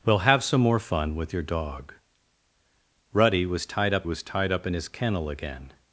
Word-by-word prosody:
"We'll 105 Hz, -2 st, +5 dB
have 135 Hz, +4 st, +6 dB
some 135 Hz, -1 st, +3 dB
more 115 Hz, -1 st, +4 dB
fun 75 Hz, -6 st, -3 dB
with 80 Hz, +1 st, -6 dB
your 90 Hz, -3 st, -3 dB
dog." 80 Hz, -3 st, -6 dB, 1.2 s
Ruddy 100 Hz, -4 st, +5 dB
was 90 Hz, -2 st, -3 dB
tied 105 Hz, -1 st, 0 dB
up 95 Hz, -3 st, -1 dB
was 85 Hz, -2 st, -6 dB
tied 95 Hz, -1 st, -2 dB
up 90 Hz, 0 st, -2 dB
in 90 Hz, -, -2 dB
his 85 Hz, -1 st, -5 dB
kennel 95 Hz, -11 st, -3 dB
again. 70 Hz, -3 st, -10 dB
90 Hz, 190 wpm, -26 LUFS, 80-105 Hz, 1.2 s, have